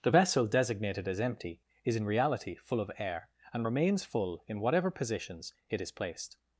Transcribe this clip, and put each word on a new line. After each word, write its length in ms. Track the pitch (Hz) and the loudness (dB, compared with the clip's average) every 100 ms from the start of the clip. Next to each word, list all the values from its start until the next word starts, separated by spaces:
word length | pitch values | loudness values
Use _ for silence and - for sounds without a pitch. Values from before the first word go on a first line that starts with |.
The 80 | 110 | 8
vessel 380 | 156 190 139 113 | 6 6 2 4
designated 600 | 123 120 101 104 98 95 | 2 2 0 -2 -2 -2
as 120 | 92 | -2
empty 420 | 123 117 90 85 _ _ | -2 -2 -8 -8 _ _
is 120 | - | -2
in 100 | 113 | 0
reality 500 | 104 110 143 123 - | 2 2 2 0 -4
full 240 | 85 - 120 | -10 -4 -2
of 120 | 101 - | -2 -4
air 320 | 101 82 - _ - | -4 -4 -8 _ -10
and 140 | 117 | -4
remains 400 | 113 127 175 196 | 0 2 2 2
full 400 | - 117 92 85 - | 0 -2 -2 -4 -8
in 120 | 107 | -2
whatever 300 | 113 165 180 | 0 2 0
positions 640 | - 117 104 - 85 - _ _ | -4 -2 -2 -4 -12 -14 _ _
it 100 | 104 | -4
is 120 | 90 | -4
placed. 440 | - 95 - - - _ | -6 -6 -6 -14 -16 _